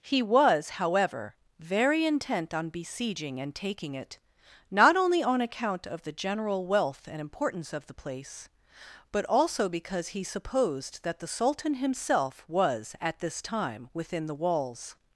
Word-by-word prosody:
He 270 Hz, -3 st, +2 dB
was, 225 Hz, -, +5 dB
however, 175 Hz, -, +1 dB, 0.2 s
very 245 Hz, -, +3 dB
intent 255 Hz, -, -1 dB
on 160 Hz, +1 st, -3 dB
besieging 170 Hz, -, -5 dB
and 140 Hz, +2 st, -7 dB
taking 195 Hz, -6 st, -6 dB
it, 130 Hz, -2 st, -10 dB, 0.5 s
not 225 Hz, -, +9 dB
only 355 Hz, -2 st, +4 dB
on 255 Hz, -3 st, +2 dB
account 225 Hz, -6 st, -3 dB
of 165 Hz, -, -9 dB
the 155 Hz, -2 st, -8 dB
general 195 Hz, +4 st, -2 dB
wealth 185 Hz, -9 st, +1 dB
and 155 Hz, -1 st, -9 dB
importance 170 Hz, -, -5 dB
of 150 Hz, -2 st, -7 dB
the -, -, -17 dB
place, 135 Hz, 0 st, -11 dB, 0.6 s
but 205 Hz, -1 st, 0 dB
also 235 Hz, -, +3 dB
because 175 Hz, 0 st, -5 dB
he 195 Hz, -2 st, -6 dB
supposed 185 Hz, -, -2 dB
that 170 Hz, -1 st, -4 dB
the 170 Hz, -, -10 dB
sultan 285 Hz, -, 0 dB
himself 255 Hz, -, 0 dB
was 160 Hz, -, 0 dB
at 165 Hz, -1 st, -3 dB
this 170 Hz, -2 st, -5 dB
time 125 Hz, -, -5 dB
within 165 Hz, 0 st, -5 dB
the 155 Hz, -1 st, -6 dB
walls. 145 Hz, -7 st, -2 dB
180 Hz, 155 wpm, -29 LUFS, 155-230 Hz, 0.6 s, not